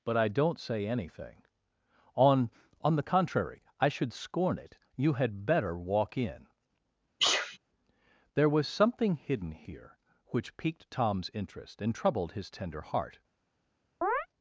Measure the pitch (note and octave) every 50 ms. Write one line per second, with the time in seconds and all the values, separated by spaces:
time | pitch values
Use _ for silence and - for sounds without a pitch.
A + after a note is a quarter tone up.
0 | _ A#2+ A2+ A#2 A2+ G#2+ G#2 C#3 D3 E3+ D#3+ - - - A#2+ G#2+ G2+ G#2 B2 B2
1 | - - - - D2+ A#1 A1 - _ _ _ _ _ _ _ _ _ _ _ _
2 | _ _ _ A#2+ C3 C#3 C3+ C3+ B2 A#2 _ _ _ _ _ _ - D3 E3 D3
3 | C3+ - - F#3 F3+ - - A#2 F2+ C2 B1 - _ _ _ _ C3 D3 - -
4 | C#3+ A#2+ - - - - - E3+ F#3 F3 A#2+ - - - - _ _ _ _ -
5 | C3 D#3+ C#3+ A2+ C#3 A#2 G2+ G2 G2+ G#2 D#3+ E3 A2+ F2 E2+ F2 F2 F2+ G2 G#2+
6 | G#2 - - C3+ B2 F#2 - - - _ _ _ _ _ _ _ _ _ _ _
7 | _ _ _ _ - - - - - - - - _ _ _ _ _ _ _ _
8 | _ _ _ _ _ _ _ C#3 D3 D3+ D3 D3+ C#3+ - - - G3+ A#3+ A#3+ -
9 | A#3+ G#3 F3 C3+ - - C#3 G#2+ F2+ D#2+ D#2+ - - - D#2+ C2 - - - _
10 | _ _ _ _ _ _ - - - - _ - - D#3+ E3 _ - _ - -
11 | A#2+ G#2+ G2+ F#2+ F2+ - - G#2+ F#2+ - - - A#1+ - - - G2+ A2+ A2+ -
12 | - G3 C#3 G#2+ F2 D#2+ - G2+ F2+ - - - F#2+ E2+ D2+ D#2 - - - G#2+
13 | C#2 B1 - _ _ _ _ _ _ _ _ _ _ _ _ _ _ _ _ _
14 | E4+ G4+ A#4 C#5 E5+ _ _ _